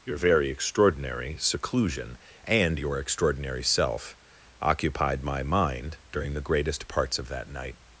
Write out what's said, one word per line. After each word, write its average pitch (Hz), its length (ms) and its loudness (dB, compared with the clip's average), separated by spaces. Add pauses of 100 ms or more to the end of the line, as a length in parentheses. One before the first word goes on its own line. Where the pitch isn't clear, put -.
Your 98 140 -4
very 80 320 6
extraordinary 67 880 2
seclusion 71 800 -2 (260)
and 87 360 2
your 69 180 -2
extraordinary 69 640 0
self, - 540 0 (440)
occupied 69 640 0
my 69 200 -4
mind 73 540 0 (140)
during 71 220 -4
the 73 80 -4
greatest 76 460 0
parts - 320 0
of 64 100 -8
that 64 200 -8
night. 65 280 -10 (240)